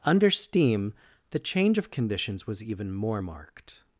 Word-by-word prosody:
Under 195 +7 +6
steam 155 - +2 0.4
the - - -2
change 195 +7 +2
of 210 +1 -1
conditions 105 - -3
was 110 -1 -7
even 105 -3 -7
more 105 +1 -3
marked. 80 -5 -14
110 Hz, 150 wpm, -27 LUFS, -, 0.4 s, Under